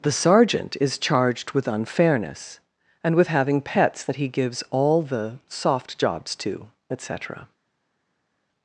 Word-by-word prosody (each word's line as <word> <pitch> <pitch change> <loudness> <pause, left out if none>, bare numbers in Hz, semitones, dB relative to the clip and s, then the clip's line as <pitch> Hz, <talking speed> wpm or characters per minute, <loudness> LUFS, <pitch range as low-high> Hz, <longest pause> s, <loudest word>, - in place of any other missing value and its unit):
The 150 - +1
sergeant 205 - +4
is 140 -2 +1
charged 125 0 +1
with 135 -2 -1
unfairness, 125 - -1 0.4
and 165 0 +1
with 175 +1 +5
having 140 -2 +1
pets - - +1
that 140 - -4
he 140 0 -3
gives 125 -2 -3
all 150 +5 +3
the" 120 -5 -6
soft 150 -7 -3
jobs" - - -2
to, - - -8 0.2
et - - -7
cetera. - - -10
135 Hz, 140 wpm, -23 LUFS, 125-160 Hz, 0.4 s, with